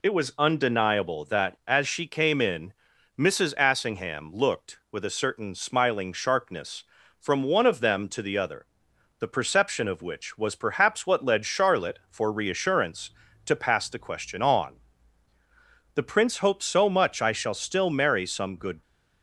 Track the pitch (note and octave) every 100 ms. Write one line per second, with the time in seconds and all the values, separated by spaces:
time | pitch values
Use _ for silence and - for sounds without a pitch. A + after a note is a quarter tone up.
0 | G3 F#3+ C3 - D3+ D#3 C3 A#2 G#2+ G#2
1 | F2 D#2 - G#2 F#2+ - - C3+ C#3 -
2 | E3 - D#3 D3 A2 E2 E2+ _ _ _
3 | _ - E3 - E3+ C#3 C#3 C3 A#2+ G2+
4 | F2+ D2+ D2+ G2 C3+ F2+ - - _ G#2
5 | F#2+ - C3 A#2+ G#2 F2+ - B2+ B2 G#2
6 | F#2 F2+ - B2+ - E2+ C#2 - _ _
7 | _ _ - C#3 C3+ F#3+ B3 D3+ A#2 G2
8 | G2+ - G2+ G2 F2+ C#2+ _ _ _ _
9 | _ _ A2+ C3+ A2+ G3 G3 - G#2+ F2+
10 | F2 D2+ - - G#2+ - A2+ - G#3 -
11 | - F#3 C3 G#2+ - - F#3+ C#3+ E2+ -
12 | _ - A2 G#2 G#2 F2 F#3 F#3 F2+ -
13 | - _ _ _ - C#3+ - G#2+ - A#2+
14 | - E2 - F#2 C3 A#2+ C#2 - _ _
15 | _ _ _ _ _ _ _ _ _ -
16 | - G#3 A#3 - G3 G3 - F#3 G3+ F#3
17 | F3 - A2+ G#2+ A#2+ G2+ - F#3 F#3 C#3
18 | D3 A2+ F#2 - F#2+ F2 G2 D#2+ _ _
19 | _ _